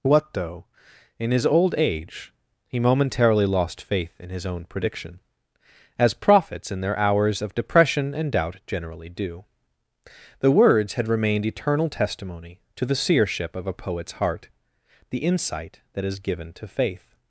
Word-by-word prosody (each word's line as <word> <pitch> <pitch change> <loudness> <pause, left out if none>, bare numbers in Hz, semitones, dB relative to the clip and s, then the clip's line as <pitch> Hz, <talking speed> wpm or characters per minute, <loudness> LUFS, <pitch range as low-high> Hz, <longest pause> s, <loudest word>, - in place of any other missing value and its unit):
What 150 +2 +4
though, 85 -2 -6 0.5
in 115 +1 -2
his 125 -1 +2
old 175 +4 +4
age, 80 - -2 0.3
he 125 - -4
momentarily 120 -4 +4
lost 95 -3 -1
faith 90 -4 -4
in 90 +1 -14
his 95 0 -7
own 90 -2 -6
prediction, 90 0 -6 0.8
as 120 -4 +4
prophets 205 - +4
in 95 -1 -5
their 100 +2 -2
hours 105 0 +2
of 105 -2 -5
depression 140 +1 +3
and 155 -1 -3
doubt 90 -3 -1
generally 85 -3 -8
do; 90 0 -8 0.9
the 135 - +5
words 110 -6 +6
had 120 -3 -2
remained 110 -2 +1
eternal 145 +8 0
testimony 90 - -6 0.2
to 125 - -2
the 140 - 0
seership 110 - +1
of 95 0 -8
a 95 - -2
poet's 85 -2 -7
heart, - - -3 0.6
the 125 - -3
insight 150 - -2
that 100 - -5
is 95 0 -4
given 85 -4 -6
to - - -13
faith. - - -4
105 Hz, 155 wpm, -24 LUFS, 90-130 Hz, 0.9 s, words